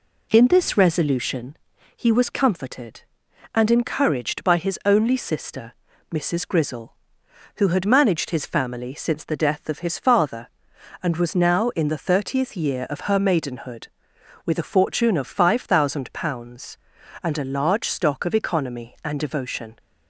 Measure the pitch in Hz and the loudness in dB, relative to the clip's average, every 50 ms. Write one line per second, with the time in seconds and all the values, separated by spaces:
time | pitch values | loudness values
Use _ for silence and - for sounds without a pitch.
0 | _ _ _ _ _ _ - 226 240 247 359 370 - - - 208 190 175 - - | _ _ _ _ _ _ 6 6 6 8 6 4 2 2 2 4 4 4 4 2
1 | 165 143 135 123 - - - 127 113 131 151 _ _ _ _ _ _ _ _ _ | 0 0 0 -2 -2 -6 -6 -8 -8 -10 -14 _ _ _ _ _ _ _ _ _
2 | - 233 220 233 247 - - - 277 247 175 - - 127 - - 120 117 - - | 0 2 2 2 0 0 0 0 0 0 0 -2 -8 -12 -10 -12 -12 -14 -14 -20
3 | _ _ _ _ _ _ _ _ - - - 220 220 208 233 240 233 - - - | _ _ _ _ _ _ _ _ -20 -2 2 2 4 4 4 2 2 -2 -2 0
4 | 285 208 147 123 117 - - - - 180 175 170 170 190 190 - _ 202 202 214 | 0 2 2 -2 -4 -6 -10 -4 0 2 2 2 0 -4 -6 -2 _ 2 2 4
5 | 220 240 262 247 - - 165 - - - - 131 117 127 _ _ _ _ _ _ | 4 2 0 -2 -2 -4 -6 -6 -6 -12 -12 -12 -12 -12 _ _ _ _ _ _
6 | _ _ - 156 - - - 170 - _ - 170 147 - 131 117 113 - _ _ | _ _ -6 -6 -4 -4 -6 -6 -4 _ 0 0 0 0 -6 -10 -12 -14 _ _
7 | _ _ _ _ _ _ _ - - - _ - 208 180 170 185 185 202 240 285 | _ _ _ _ _ _ _ -20 -20 -20 _ 0 2 2 2 0 2 4 4 4
8 | 294 226 170 - - - - 151 - - - 156 131 123 123 120 123 123 143 - | 4 4 2 0 -2 -4 -4 -4 -4 -2 -2 -2 -2 -2 -4 -6 -8 -8 -10 -6
9 | - - 156 151 - - 160 143 160 143 156 - _ - 151 - - 170 - - | -2 -2 -2 -4 -2 -6 -2 0 0 0 0 -2 _ -8 -6 -4 -4 -6 -6 0
10 | _ 262 247 208 156 139 - 113 120 _ _ _ _ _ _ _ - - - - | _ 4 4 4 4 0 -2 -12 -14 _ _ _ _ _ _ _ -20 -20 -16 -4
11 | - 175 160 160 175 160 - 180 175 175 175 180 226 247 - - 151 147 151 143 | -2 -2 0 0 -2 0 2 2 2 4 4 2 0 0 0 0 -2 0 -2 -4
12 | - - 180 196 202 - - 262 262 - - 185 156 143 135 127 127 - 147 - | 0 0 0 0 0 0 -2 -2 -2 -2 -4 -2 -2 -2 -2 -2 -4 -6 -6 -8
13 | - - 202 196 196 196 180 165 - 143 123 120 - 131 117 117 - - _ _ | -2 0 0 2 2 2 2 2 0 -2 -10 -8 -10 -12 -12 -12 -16 -20 _ _
14 | _ _ _ _ _ - - - _ - 165 - 156 - - 196 185 - - - | _ _ _ _ _ -20 -20 -10 _ -4 -2 -2 -4 0 2 2 2 2 0 0
15 | 240 233 190 151 127 - - - 180 175 208 247 - - 202 160 147 143 - 151 | 0 2 2 0 -2 -4 0 2 4 4 4 0 0 2 2 2 2 2 -2 -4
16 | 127 - - - - 160 131 120 117 120 120 120 - - - _ _ _ _ _ | -8 -6 -8 -6 -6 -6 -6 -6 -10 -14 -16 -16 -18 -18 -20 _ _ _ _ _
17 | - - - - - 170 147 156 135 131 139 139 139 160 - - - - - - | -20 -20 -18 -6 -4 -4 -2 -2 -4 -2 -2 0 2 2 0 0 -2 -6 -4 0
18 | - 151 143 - - 175 180 220 - - - 156 139 127 120 120 117 117 _ _ | 0 0 0 0 -4 -2 -2 -2 -2 0 -2 -2 -2 -2 -6 -8 -10 -12 _ _
19 | - 151 151 139 147 135 - 143 127 - - - 120 110 - _ _ _ _ _ | -8 -6 -4 -4 -4 -4 -4 -6 -6 -6 -8 -10 -10 -12 -14 _ _ _ _ _
20 | _ | _